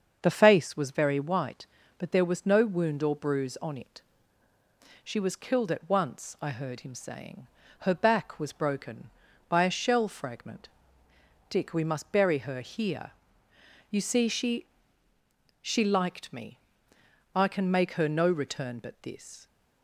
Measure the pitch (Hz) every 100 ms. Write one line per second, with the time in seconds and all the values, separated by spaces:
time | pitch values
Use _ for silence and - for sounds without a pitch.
0 | _ _ 175 - 214 196 - - 135 147
1 | 147 143 143 185 131 - - _ _ _
2 | 170 190 175 175 196 202 233 175 165 143
3 | 151 147 147 139 131 - 165 135 - -
4 | _ _ _ _ _ _ _ _ - -
5 | - 220 190 - - 254 202 156 160 196
6 | 147 - - - 151 117 135 127 135 123
7 | - - - - 131 _ - - - 175
8 | - 220 - - 151 - 151 139 - 117
9 | 127 _ _ _ _ 170 180 - - 240
10 | 214 - 131 120 - - - _ _ _
11 | _ _ _ _ _ 196 - 165 160 156
12 | - 208 190 147 139 127 123 - 214 139
13 | - _ _ _ _ _ - - _ 202
14 | - 247 233 - 254 240 _ _ _ _
15 | _ _ _ _ _ _ - - 208 196
16 | 180 - - 127 110 - _ _ _ _
17 | _ _ _ 190 190 - 185 185 180 -
18 | 151 151 175 165 131 - 127 120 - -
19 | - - - - - _ _ _